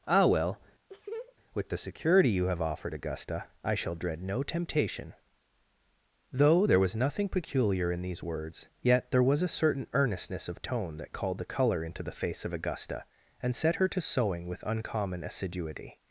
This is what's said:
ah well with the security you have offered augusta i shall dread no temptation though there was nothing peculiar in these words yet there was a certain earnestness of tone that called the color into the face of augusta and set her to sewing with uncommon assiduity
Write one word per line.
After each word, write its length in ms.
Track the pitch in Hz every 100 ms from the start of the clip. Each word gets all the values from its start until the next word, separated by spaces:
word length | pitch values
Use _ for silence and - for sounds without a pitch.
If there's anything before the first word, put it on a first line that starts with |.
| -
ah 180 | 185
well 340 | 160 85 85 101 - _ _ - - 440 523 _ _ 107
with 140 | -
the 80 | 92
security 520 | - - 160 190 147
you 160 | 92 90
have 160 | 85
offered 320 | 80 76 85
augusta 520 | 78 76 71 - 85 - _
i 100 | 104
shall 220 | 107 - 85
dread 260 | 87 80
no 220 | 95 107
temptation 680 | 143 170 175 160 107 - 82 - _ _ _ _ _ _ _ _ _ _ _
though 340 | 131 147 170 196
there 140 | 95
was 160 | 95 110
nothing 340 | 135 - 202
peculiar 640 | 185 - 135 110 95 87
in 100 | 87
these 220 | 90 87
words 460 | 85 78 80 - - _
yet 320 | 123 123 -
there 120 | 131
was 180 | 127 147
a 80 | 175
certain 380 | - 156 135 -
earnestness 560 | 135 135 92 - 92 -
of 140 | 87
tone 360 | - 123 90 78
that 140 | -
called 280 | - 98 92
the 60 | 90
color 380 | - 127 87
into 200 | 82 -
the 120 | 82 -
face 300 | 90 82 87
of 80 |
augusta 520 | 82 85 73 - 76 - _ _ _
and 140 | 123 123
set 200 | 160 170
her 120 | 190
to 120 | -
sewing 460 | - - 107 87 87
with 160 | 87
uncommon 600 | - 110 - 110 98 90
assiduity 760 | 78 - 95 90 80 - - - _